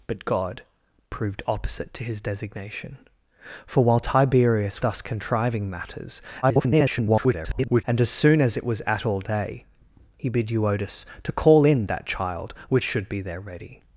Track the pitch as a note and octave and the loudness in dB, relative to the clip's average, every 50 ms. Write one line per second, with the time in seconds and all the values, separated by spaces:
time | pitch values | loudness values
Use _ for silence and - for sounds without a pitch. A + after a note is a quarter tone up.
0 | _ - A2 F#2 - - A#2+ F#2+ F#2+ F2+ G#2 - - _ _ _ _ _ _ _ | _ -8 -8 -8 -4 -2 -2 -2 -2 -4 -8 -12 -18 _ _ _ _ _ _ _
1 | _ _ - - A2+ G2+ G2 - - - A2 G2 - - - - - - - - | _ _ -8 -6 -4 -4 -6 -4 -4 -4 -4 -2 -2 -4 -4 -4 -6 -8 -8 -10
2 | A#2 A#2+ A2+ G#2 - A2 G2+ G2+ G#2+ G2 - G#2 G2 G#2 - - - - C3+ - | -8 -6 -8 -6 -6 -6 -6 -6 -8 -10 -10 -12 -14 -12 -12 -12 -12 -14 -16 -18
3 | _ _ _ _ _ _ _ _ - - - - - - - C#3+ B2 A#2 A#2 A#2 | _ _ _ _ _ _ _ _ -20 -20 -20 -20 -18 0 2 4 4 6 4 2
4 | - - - C3 C#3 C3 B2+ B2+ A#2+ A#2+ A2+ G#2+ G#2 G2 - - - A2+ - - | 2 2 4 4 4 6 4 4 4 4 2 2 0 -2 -4 -2 -4 -2 -2 -4
5 | - - A#2 G#2 - - B2 A2 A#2 B2 A#2 G#2+ G2+ G2 F#2 E2+ - - - - | -6 -6 -8 -8 -4 -2 -2 0 0 -2 -2 -2 -4 -6 -8 -10 -10 -12 -12 -12
6 | - - - - - - - - - - A#2 C#3 - B2+ C3 D#3 C#3+ C3 - - | -12 -10 -12 -12 -12 -14 -8 0 0 2 2 2 2 4 4 4 4 2 0 -2
7 | A2+ G#2 A2 G#2+ - C3 A#2 E2 D#2 - - - C3 A#2 A#2+ A#2 - - A#2+ A#2 | 2 4 2 4 4 2 2 2 -4 -6 -2 -4 0 2 2 2 2 2 2 2
8 | B2 A2+ - - - D3+ D#3 D#3 C#3 A#2+ - - - A#2+ A2+ G2+ - - A2 G#2 | 2 2 2 4 4 6 6 6 4 2 2 0 -2 -4 -4 -2 -2 -2 -2 -2
9 | - A#2 G2+ G2 F#2 - G#2+ G#2 G2 - F2+ - - _ _ _ - _ _ - | 0 -2 -2 -2 -2 -4 -4 -2 -2 -4 -8 -12 -16 _ _ _ -20 _ _ -20
10 | - _ _ _ - C3 A2+ A#2+ A2+ G#2+ A2+ A2 G#2+ G#2 G2+ G2 G2+ - - - | -20 _ _ _ -6 -2 0 0 -2 0 0 0 2 0 0 -2 -4 -6 -8 -10
11 | - - - - - - - - - D#3+ D#3 D#3 C#3+ D3 D3+ B2+ G#2 F2 F#2 - | -12 -16 -20 -8 -8 -6 -6 2 6 8 8 8 8 6 4 4 2 -2 -4 -6
12 | - - - - F#2+ F2+ F2 E2+ E2+ - - - - - C3 B2+ - - - A#2+ | -4 -8 -4 -4 -4 -4 -4 -6 -8 -10 -12 -16 -4 0 0 0 2 0 -4 -4
13 | F#2+ - G2+ G2 F#2+ G2 E2+ F2+ G2+ G2+ F2+ E2+ - - - - _ _ _ | -4 -4 -6 -6 -6 -6 -10 -10 -10 -12 -14 -14 -14 -16 -18 -20 _ _ _